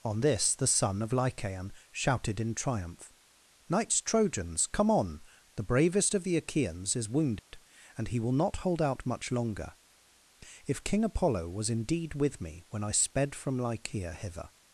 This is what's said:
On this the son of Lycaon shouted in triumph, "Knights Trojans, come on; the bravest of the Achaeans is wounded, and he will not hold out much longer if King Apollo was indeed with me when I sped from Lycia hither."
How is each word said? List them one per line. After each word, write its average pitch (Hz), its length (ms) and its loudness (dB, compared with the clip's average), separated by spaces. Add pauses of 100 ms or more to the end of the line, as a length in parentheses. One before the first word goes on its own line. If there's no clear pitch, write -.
On 107 180 0
this 135 340 4
the 135 120 0
son 101 340 2
of 113 120 0
Lycaon 98 580 -2 (200)
shouted 113 480 0
in 113 160 -2
triumph, 92 580 -4 (560)
"Knights 233 320 2
Trojans, 101 640 2
come - 240 2
on; 101 320 2 (360)
the 104 100 -4
bravest 170 480 4
of 185 80 0
the 180 140 0
Achaeans 92 580 0
is 117 120 -2
wounded, 123 500 0 (400)
and 110 100 -4
he 117 120 0
will 123 180 2
not 170 200 2
hold 170 240 0
out 139 240 0
much - 260 -4
longer 107 420 -2 (920)
if - 200 -2
King 214 180 2
Apollo 107 460 2
was 107 200 -4
indeed 147 440 -2
with 143 260 0
me 85 300 -10
when 104 120 -6
I 104 100 -2
sped - 440 0
from 131 220 -4
Lycia 107 560 -4
hither." - 380 -10 (220)